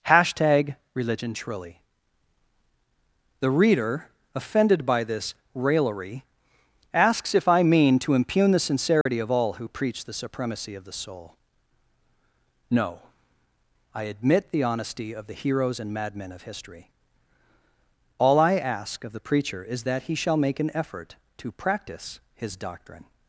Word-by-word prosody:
Hashtag 150 -3 +5 0.2
Religion# 120 -2 -3
truly 90 -5 -10 1.6
The 130 - +1
reader, 150 - +3 0.3
offended 210 -9 +3
by 125 -3 +2
this 110 -3 -5 0.2
raillery, 130 -5 -1 0.7
asks 230 +1 +3
if 195 -2 +3
I 175 0 +6
mean 155 -6 +6
to 145 - 0
impugn 195 +10 +3
the 180 - +4
sincerity 140 -4 +1
of 115 +2 -4
all 120 -5 +1
who 115 - -10
preach 125 0 -6
the 110 - -13
supremacy 110 -3 -7
of 95 -1 -15
the 95 - -18
soul. 85 -4 -11 1.3
No; - - 0 0.9
I 110 - -7
admit 125 - +1
the 150 -4 0
honesty 115 -1 -4
of 110 -2 -12
the - - -11
heroes 130 -3 -1
and 105 -2 -8
madmen 105 -3 -7
of 90 -1 -17
history. - - -14 1.3
All 135 +3 +6
I 165 +5 +6
ask 120 - -4
of 120 - -11
the 110 - -11
preacher 140 -9 -2
is 120 +1 -7
that 130 0 -2
he 160 +3 -4
shall 160 0 0
make 140 -1 0
an 155 0 -1
effort 160 0 -7 0.2
to - - -10
practice - - -5 0.2
his 110 -5 -8
doctrine. 95 -3 -13
130 Hz, 140 wpm, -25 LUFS, 110-155 Hz, 1.6 s, I